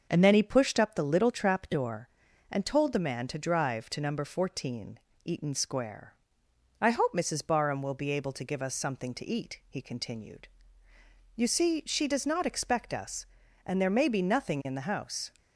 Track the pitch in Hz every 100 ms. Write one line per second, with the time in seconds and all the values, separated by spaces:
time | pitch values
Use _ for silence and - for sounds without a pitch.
0 | _ 170 190 208 208 254 269 - 214 -
1 | 143 170 233 - 202 190 - 160 123 107
2 | 123 _ _ _ _ - - 294 302 240
3 | 165 117 127 156 160 170 143 113 - -
4 | 147 147 143 - 185 - 139 117 98 113
5 | _ _ - 175 147 135 - 135 113 101
6 | - _ _ _ _ _ _ _ 220 240
7 | 480 - 170 151 - 160 147 139 135 131
8 | 143 143 139 131 127 135 131 - 143 131
9 | 127 123 - 233 - - _ 139 - 123
10 | - 113 101 - - _ - - - -
11 | - - - - 240 - 339 320 - -
12 | 294 277 285 330 311 - - 240 - 120
13 | 95 - - _ _ _ - 185 190 214
14 | 311 214 180 247 - 147 135 135 143 180
15 | 117 - - _ _